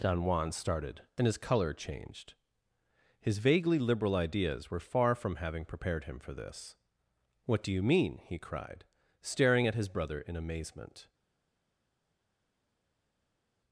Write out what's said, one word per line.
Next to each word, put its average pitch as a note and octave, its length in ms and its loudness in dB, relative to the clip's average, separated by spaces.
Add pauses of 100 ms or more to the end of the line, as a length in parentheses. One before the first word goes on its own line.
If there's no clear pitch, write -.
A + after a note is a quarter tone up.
Don F2+ 220 2
Juan E2 280 2
started, D#2 520 -4 (120)
and B2 120 2
his G#2+ 100 0
colour F2+ 380 0
changed. - 580 -12 (840)
His G#2 180 0
vaguely E3 400 4
liberal A2+ 380 4
ideas E2 580 0
were F2 80 -4
far A#2+ 380 2
from F2+ 200 -4
having D#2+ 280 -6
prepared E2 400 -4
him B1+ 160 -10
for C#2+ 120 -12
this. - 440 -12 (680)
"What A2 180 0
do G#2 80 -2
you F#2 100 2
mean?" A2+ 380 2
he - 180 -10
cried, - 480 -10 (360)
staring B2 460 4
at A2 140 2
his G2+ 80 0
brother D#2 320 -4
in E2+ 160 -8
amazement. E2 720 -8 (2750)